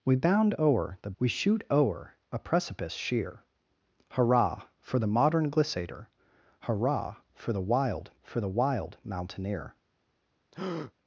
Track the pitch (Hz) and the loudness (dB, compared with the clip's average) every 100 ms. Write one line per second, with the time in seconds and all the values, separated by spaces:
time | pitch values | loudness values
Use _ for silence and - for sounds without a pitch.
0 | - 131 165 220 214 - 156 113 80 90 | 2 2 4 4 2 4 2 4 0 -6
1 | 104 95 127 - 196 214 - 143 127 82 | -10 -2 -2 0 0 0 2 2 2 0
2 | - _ _ 120 - 175 - 101 85 - | -10 _ _ -10 0 -2 -2 -8 -8 -6
3 | - 120 90 - _ _ _ _ _ _ | -4 -2 -4 -10 _ _ _ _ _ _
4 | _ - 120 123 98 82 - _ - 131 | _ 0 4 6 4 -2 -12 _ -2 0
5 | 110 110 147 160 151 151 147 - 87 67 | 2 4 4 4 2 2 0 -2 -6 -12
6 | - _ _ _ _ _ - 104 123 127 | -16 _ _ _ _ _ -4 0 0 0
7 | - - _ _ - 101 92 123 135 82 | -4 -12 _ _ -4 -4 0 0 2 -2
8 | - _ - 120 101 98 135 120 80 - | -8 _ -6 -4 -2 0 0 0 -4 -10
9 | - 92 90 - 95 98 113 _ _ _ | -8 -8 -8 -6 -6 -6 -8 _ _ _
10 | _ _ _ _ _ - 190 165 135 _ | _ _ _ _ _ -10 -8 -8 -10 _